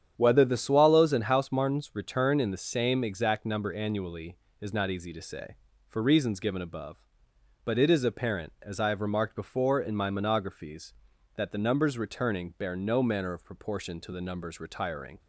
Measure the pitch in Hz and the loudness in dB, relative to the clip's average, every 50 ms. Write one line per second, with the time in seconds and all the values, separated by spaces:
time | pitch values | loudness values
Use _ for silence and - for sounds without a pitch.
0 | _ _ _ - 120 120 120 143 135 123 127 117 - - 139 143 151 156 156 160 | _ _ _ 4 4 6 8 8 6 6 4 -2 0 4 6 8 8 8 8 8
1 | 165 151 143 120 110 107 131 135 131 - 131 131 135 135 139 147 143 - _ 107 | 6 6 4 0 2 2 2 2 2 0 0 0 0 0 0 -2 -4 -6 _ -8
2 | 95 - - 127 131 135 143 147 127 101 95 90 - - - 123 117 123 131 131 | -8 -4 -2 0 2 4 4 2 2 0 -2 -6 -8 -4 -2 0 0 2 2 0
3 | 123 110 95 95 117 110 110 107 - 113 107 107 101 101 85 101 107 110 107 101 | 0 -2 -2 0 0 0 0 0 -2 -4 -2 -2 -2 -4 -4 -4 -2 -2 -2 -2
4 | 92 87 85 82 82 85 95 _ _ _ _ _ 107 101 101 107 98 95 95 87 | -4 -6 -8 -10 -10 -12 -14 _ _ _ _ _ -10 -4 -2 -2 -2 -2 -2 -4
5 | 85 87 80 80 - - - 69 - - - - _ _ _ _ _ _ - 113 | -6 -10 -12 -12 -12 -10 -10 -10 -10 -12 -16 -20 _ _ _ _ _ _ -4 0
6 | 110 131 156 160 135 117 104 92 - 104 92 92 90 85 85 80 73 73 80 _ | 4 6 4 6 4 2 -2 0 -2 -4 -2 -4 -8 -8 -8 -10 -10 -10 -14 _
7 | _ _ _ _ _ _ _ _ _ _ _ _ _ 120 113 117 135 160 170 151 | _ _ _ _ _ _ _ _ _ _ _ _ _ -2 2 2 4 4 4 4
8 | 123 120 - - 123 117 104 90 78 - - _ - 104 98 95 110 107 107 95 | 2 0 -2 0 -2 -2 -2 -4 -6 -10 -16 _ -12 -10 -4 -2 0 -2 0 -2
9 | 107 107 104 107 110 107 _ - 101 - - 127 127 131 135 139 - - 107 101 | -2 -2 0 0 0 -2 _ -10 -10 -6 -2 0 2 2 2 0 0 -2 -2 -2
10 | 98 98 98 101 101 107 110 110 92 95 - - 80 76 76 82 - - - - | -2 -2 -2 -2 0 0 0 0 -2 -4 -10 -10 -14 -12 -12 -14 -16 -18 -20 -20
11 | - - _ _ _ _ _ - 104 95 - 104 104 117 131 143 156 151 131 117 | -20 -20 _ _ _ _ _ -6 -6 -4 -4 -2 0 0 2 2 2 0 0 -4
12 | 110 101 - - 123 120 104 90 87 85 - _ 101 92 90 92 98 107 117 131 | -6 -8 -4 -2 -2 -2 0 -2 -6 -8 -8 _ -6 -6 -4 -4 -2 0 2 2
13 | 127 117 104 98 95 90 87 85 _ - 98 - - - 104 98 - - 87 85 | 2 2 0 0 -2 -4 -6 -8 _ -18 -20 -10 -8 -6 -6 -6 -6 -8 -10 -10
14 | - - 90 90 90 90 90 90 85 85 82 - 82 - - - 98 87 78 71 | -10 -10 -8 -6 -6 -6 -6 -6 -8 -10 -10 -12 -14 -12 -6 -6 -6 -6 -6 -8
15 | 67 64 73 - _ | -10 -14 -16 -18 _